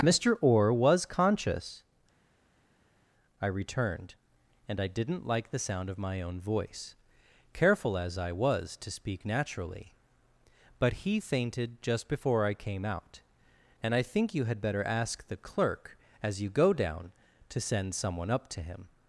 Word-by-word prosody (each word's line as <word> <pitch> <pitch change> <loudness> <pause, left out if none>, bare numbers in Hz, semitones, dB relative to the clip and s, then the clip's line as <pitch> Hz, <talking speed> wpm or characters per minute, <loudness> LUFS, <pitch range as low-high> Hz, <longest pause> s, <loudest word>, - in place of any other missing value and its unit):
'Mister 175 +9 +7
Orr 115 - +6
was 135 +9 +6
conscious,' 195 +4 +1 1.6
I - - 0
returned, 100 -1 -3 0.5
and 105 - -4
I 95 -1 0
didn't 115 - -3
like 115 -1 -1
the 135 - -2
sound 95 -6 -3
of 95 - -7
my 95 -2 -4
own 90 +1 -7
voice, 105 +1 -4 0.6
careful 185 - +5
as 90 +1 -4
I 85 -1 -3
was 130 +9 0
to 115 -2 -10
speak 95 -1 -7
naturally,' 105 - -4 0.9
but 120 - +1
he 210 +2 +2
fainted 120 - -3
just 120 -3 -1
before 125 -7 +2
I 100 - 0
came 100 0 -6
out, 90 -10 -7 0.6
and 115 +1 +1
I 125 - +5
think 210 - 0
you 140 -6 0
had 115 -2 -3
better 100 -2 0
ask 115 +2 -2
the - - -7
clerk - - -2 0.2
as 105 -1 -2
you 105 - -2
go 180 - +6
down 90 - -3 0.4
to - - -3
send 95 -2 -1
someone 90 +3 -3
up 130 - 0
to 95 - -7
him.' 90 +2 -13
110 Hz, 155 wpm, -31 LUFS, 95-130 Hz, 1.6 s, Mister